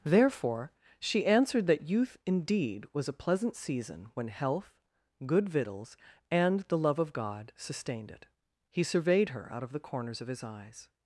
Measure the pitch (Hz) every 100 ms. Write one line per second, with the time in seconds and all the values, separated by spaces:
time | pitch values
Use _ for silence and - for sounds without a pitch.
0 | 151 185 269 - 123 113 131 _ _ _
1 | - 214 185 220 269 247 175 151 147 208
2 | 254 - - 185 151 208 123 101 - 143
3 | 135 135 - 185 233 - - 127 113 80
4 | 107 - 113 104 139 156 - _ _ _
5 | _ _ 135 170 202 156 107 98 110 -
6 | - - _ 170 180 196 190 165 156 143
7 | 160 135 107 104 107 - - 147 - 117
8 | 107 - - _ _ _ _ - 170 180
9 | 165 185 208 120 92 117 123 147 - 131
10 | 117 113 120 127 113 107 101 - - _